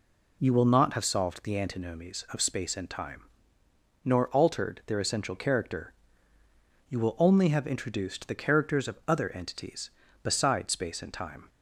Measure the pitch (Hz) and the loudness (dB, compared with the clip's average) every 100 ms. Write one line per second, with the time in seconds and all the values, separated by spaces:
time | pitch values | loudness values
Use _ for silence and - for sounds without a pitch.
0 | _ _ _ _ 131 123 120 123 - 117 | _ _ _ _ 4 6 6 6 4 0
1 | - 101 90 - - 101 98 95 87 82 | -2 0 -2 -4 -6 -4 -4 -6 -10 -10
2 | 87 95 - 110 - 101 87 - 87 - | -12 -12 -10 -4 -2 -2 -4 -6 -8 -8
3 | 78 67 - _ _ _ _ _ _ _ | -10 -12 -20 _ _ _ _ _ _ _
4 | 131 123 127 135 160 - 95 101 - 104 | 2 2 4 4 4 2 -6 -6 -4 -2
5 | 95 110 98 92 - 127 - 85 76 _ | -2 -4 -6 -4 0 0 0 -8 -10 _
6 | _ _ _ _ _ _ _ _ _ 120 | _ _ _ _ _ _ _ _ _ 0
7 | 113 - 175 196 180 147 131 131 - 104 | 0 4 6 8 6 2 -2 -6 -4 -4
8 | 95 - - 107 - 151 147 147 120 104 | -4 -8 -8 -4 2 2 2 -2 -4 -8
9 | - 156 98 92 87 - - - - _ | -2 -2 -2 -6 -10 -12 -14 -12 -14 _
10 | _ _ 117 - 143 107 87 - 87 - | _ _ -2 2 2 2 -2 -4 -4 -8
11 | 90 - 82 71 - _ | -12 -10 -10 -12 -20 _